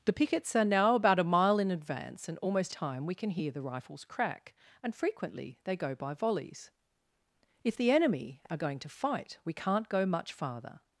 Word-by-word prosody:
The 215 - +4
pickets 300 -2 +1
are 220 -1 +6
now 205 +3 +6
about 210 -5 +6
a - - +6
mile 180 +4 +5
in 195 -1 +2
advance, 150 -6 -6
and 165 0 -8
almost 190 -1 0
time 140 -3 -5
we 180 +3 -3
can 215 +3 -4
hear 175 -6 -3
the 145 - -8
rifles 130 -2 -9
crack, - - -4 0.3
and 240 -2 -4
frequently 400 - -5
they 190 0 -2
go 145 -6 -4
by 140 +2 -6
volleys. 225 +8 -3 0.9
If 230 - 0
the 245 -1 +4
enemy 260 - +3
are 165 - -4
going 145 -4 -3
to 150 - -10
fight 270 - -4
we 165 - -4
can't 205 +7 0
go 190 -1 +2
much 170 -3 -2
farther. 125 -7 -8
185 Hz, 195 wpm, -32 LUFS, 150-220 Hz, 0.9 s, are